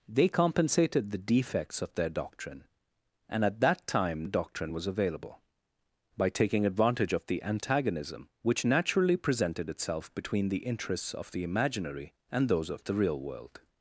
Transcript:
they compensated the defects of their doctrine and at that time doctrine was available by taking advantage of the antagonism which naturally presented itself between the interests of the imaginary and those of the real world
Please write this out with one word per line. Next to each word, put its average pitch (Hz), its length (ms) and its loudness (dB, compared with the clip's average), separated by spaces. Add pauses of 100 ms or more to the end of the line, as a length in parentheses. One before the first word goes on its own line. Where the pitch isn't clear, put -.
they 127 200 4
compensated 165 840 2
the 101 60 -4
defects 107 640 0
of 87 120 -8
their 85 160 0
doctrine 73 560 -8 (640)
and 110 160 2
at 104 160 0
that 151 260 2
time 82 400 0
doctrine 85 480 -2
was 85 160 -4
available 95 540 -2 (720)
by 95 140 2
taking 104 360 2
advantage 107 480 2
of 87 120 -2
the - 180 -2
antagonism 95 880 -2 (140)
which 120 220 0
naturally 180 520 2
presented 90 520 0
itself 80 440 -6
between 101 360 -2
the 95 160 -2
interests 113 480 -4
of - 180 -10
the 92 120 -4
imaginary 87 680 -4 (180)
and 127 180 2
those 82 200 2
of 73 140 -8
the 101 100 -4
real 92 260 2
world 64 420 -10 (200)